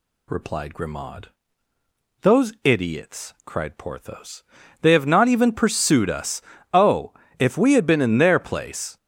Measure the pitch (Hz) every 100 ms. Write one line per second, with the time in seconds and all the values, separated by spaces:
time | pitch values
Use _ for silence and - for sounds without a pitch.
0 | _ _ _ 90 - 80 73 78 78 73
1 | 67 65 - _ _ _ _ _ _ _
2 | _ _ 180 254 233 - 147 110 87 78
3 | - - - _ - - 78 - - 65
4 | - - - - _ - - _ 160 165
5 | 139 170 240 247 240 226 220 - - 139
6 | 92 73 - - _ - _ 180 202 92
7 | - _ _ _ 127 - 262 277 156 156
8 | 123 113 175 160 - 80 60 - - -